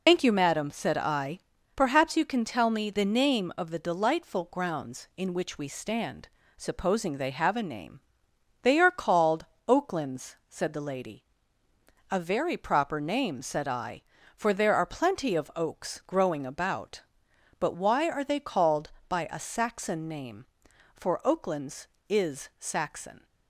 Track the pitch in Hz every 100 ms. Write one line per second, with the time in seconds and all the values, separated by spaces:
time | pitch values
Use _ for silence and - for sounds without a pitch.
0 | 320 339 254 202 180 160 147 - 185 151
1 | - 147 139 170 _ _ _ - 262 294
2 | 320 320 302 262 220 247 226 220 214 202
3 | 202 226 285 247 175 - 165 165 175 170
4 | 214 320 - 202 170 - 180 151 113 123
5 | - - 185 180 180 - 139 - - 226
6 | 165 78 - _ _ _ - - 185 220
7 | 190 139 135 135 165 226 190 110 71 -
8 | _ _ _ _ _ _ 240 294 359 359
9 | - 175 160 160 - _ - 269 269 170
10 | 139 131 - - _ - 160 151 147 131
11 | 120 95 _ _ _ _ _ _ _ _
12 | _ 185 170 214 339 233 - 156 143 151
13 | 147 233 247 127 - 160 139 123 113 -
14 | _ _ - _ 208 196 214 151 175 -
15 | 247 - 269 165 139 165 160 - - -
16 | - 185 185 151 131 147 185 135 87 -
17 | _ _ _ _ _ _ 175 170 196 247
18 | 330 277 277 285 - 196 165 151 156 -
19 | _ 175 160 160 - - 233 - - 165
20 | 160 151 127 104 - _ _ _ _ _
21 | 185 170 247 320 - 147 139 - - _
22 | _ 208 175 135 - _ - 180 151 -
23 | - - _ _